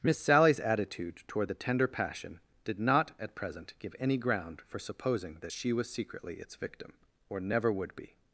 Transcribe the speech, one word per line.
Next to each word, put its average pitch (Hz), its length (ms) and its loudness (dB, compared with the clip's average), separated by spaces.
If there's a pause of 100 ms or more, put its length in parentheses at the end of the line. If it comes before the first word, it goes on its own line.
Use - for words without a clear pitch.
Miss 160 140 4
Sally's 151 420 8
attitude 104 680 0
toward 101 240 -2
the 98 40 -4
tender 127 340 0
passion 85 520 -6 (240)
did 107 160 -4
not 131 400 4
at 110 160 -8
present 85 440 -8
give - 200 -10
any 131 160 2
ground 98 520 -2
for - 100 -10
supposing 95 640 -4
that 85 120 -8
she 123 220 -4
was 120 160 0
secretly - 460 -8
its - 220 -14
victim, - 380 -10 (340)
or 98 100 -6
never 107 320 0
would 95 240 -4
be. - 220 -16 (160)